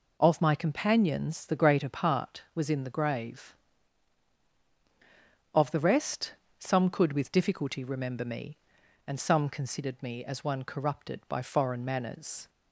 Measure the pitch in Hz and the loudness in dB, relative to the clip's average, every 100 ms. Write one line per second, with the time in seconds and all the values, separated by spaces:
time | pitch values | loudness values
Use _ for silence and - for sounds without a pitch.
0 | _ _ 160 160 160 151 160 - 208 226 | _ _ 4 6 2 4 0 -2 2 4
1 | 185 139 143 160 - 147 156 143 139 - | 4 2 -4 -6 -6 4 6 6 0 -2
2 | 175 131 - - - - 147 147 127 160 | 0 0 -4 -16 -10 -6 -2 -2 -2 -2
3 | 151 131 117 127 - _ _ _ _ _ | -2 -2 -6 -12 -20 _ _ _ _ _
4 | _ _ _ _ _ _ _ _ _ _ | _ _ _ _ _ _ _ _ _ _
5 | _ _ _ _ _ 156 143 156 170 269 | _ _ _ _ _ 2 4 2 4 2
6 | - - - - _ _ - 185 185 - | 0 -8 -10 -12 _ _ 0 2 2 2
7 | 165 143 131 185 190 - 139 - 127 131 | 0 2 0 0 0 -2 -6 -6 -6 -6
8 | 127 120 120 117 120 - _ _ _ _ | -6 -4 -6 -6 -10 -14 _ _ _ _
9 | - 139 - 160 143 - 131 - 135 123 | -10 -6 2 4 4 -2 -6 -4 -6 -8
10 | 127 120 127 139 147 135 - - 143 139 | -10 -8 -8 -6 -4 -4 -6 -4 -4 -4
11 | - - _ 127 127 151 131 123 127 131 | -10 -12 _ -6 -2 0 0 -2 -4 -4
12 | 117 - 156 - - _ _ | -6 -10 -12 -12 -14 _ _